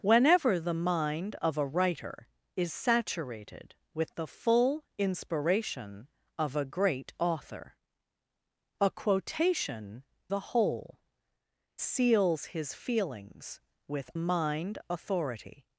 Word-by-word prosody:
Whenever 245 - +7
the 170 +1 -2
mind 165 +2 -1
of 160 -2 +1
a 145 - +2
writer 165 -5 -1 0.3
is 175 -3 -1
saturated 165 - -1 0.2
with 160 0 -1
the 165 - -3
full 245 - +2
inspiration 165 - -1 0.3
of 150 -3 -1
a 145 -1 +1
great 145 -2 0
author, 170 -3 -3 1.0
a 200 - +5
quotation 190 - -1 0.2
the 200 +1 -1
whole; 230 +3 -1 0.8
seals 210 - +3
his 155 -4 -3
feelings 140 - -4 0.3
with 145 -2 -5
mind 165 +2 -1
authority. 155 - -4
170 Hz, 100 wpm, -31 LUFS, 145-205 Hz, 1.0 s, Whenever